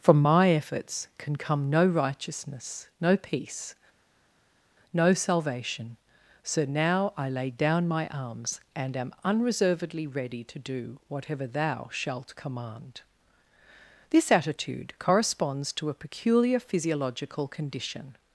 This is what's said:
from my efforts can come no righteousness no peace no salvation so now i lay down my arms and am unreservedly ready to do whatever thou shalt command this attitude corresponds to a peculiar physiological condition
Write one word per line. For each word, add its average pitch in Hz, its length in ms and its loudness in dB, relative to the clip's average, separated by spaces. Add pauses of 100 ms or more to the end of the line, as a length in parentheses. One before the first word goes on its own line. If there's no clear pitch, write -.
from 147 220 8
my 170 300 6
efforts - 640 -2
can 147 180 -6
come 143 340 -2
no 160 160 6
righteousness 143 1000 -2 (140)
no 180 160 6
peace - 580 -6 (1160)
no 170 220 6
salvation 123 840 -2 (460)
so 156 220 0
now 165 520 0
i 135 140 -4
lay 131 180 -4
down 156 380 2
my 160 220 0
arms 120 520 -8 (140)
and 131 200 -4
am 127 160 -4 (140)
unreservedly 180 840 0
ready 127 360 -6
to - 160 -14
do 123 400 -8 (100)
whatever 139 380 -6
thou 131 440 -2
shalt - 440 -8
command 120 680 -10 (1080)
this 320 220 6
attitude 135 680 0
corresponds 160 760 2
to 151 180 -4
a - 20 -6
peculiar 240 680 2
physiological 147 880 -2
condition 139 720 -8 (180)